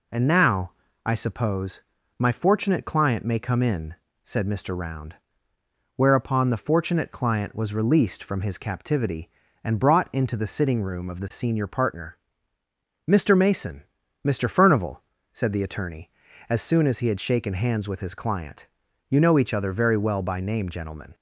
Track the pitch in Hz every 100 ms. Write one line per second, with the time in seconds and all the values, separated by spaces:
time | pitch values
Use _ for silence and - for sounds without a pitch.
0 | _ 120 131 180 156 95 90 _ _ _
1 | - 113 113 - 113 95 95 - _ _
2 | _ _ 123 - 180 208 202 185 - 156
3 | 151 113 113 113 - 120 123 90 80 82
4 | _ _ - 120 98 101 - 90 85 80
5 | 78 - _ _ _ _ _ _ _ -
6 | 135 135 - 131 127 113 - 165 - 170
7 | - - 120 107 104 - 107 107 110 160
8 | 107 - - 98 101 92 110 92 - 151
9 | 110 80 80 _ _ _ 113 110 131 170
10 | - 135 131 107 107 - 143 120 95 90
11 | 90 90 95 - 120 110 101 - 127 82
12 | 82 - _ _ _ _ _ _ _ _
13 | - 202 - 190 190 196 85 69 _ _
14 | _ _ 139 135 120 - 190 135 82 -
15 | _ _ _ - 113 101 95 - 90 80
16 | - _ _ - - 117 - 165 151 120
17 | 120 101 - 123 110 92 120 113 101 95
18 | 90 - 117 95 78 - - _ _ _
19 | _ 139 170 156 120 107 98 95 117 110
20 | 107 101 92 92 95 110 92 87 78 78
21 | - -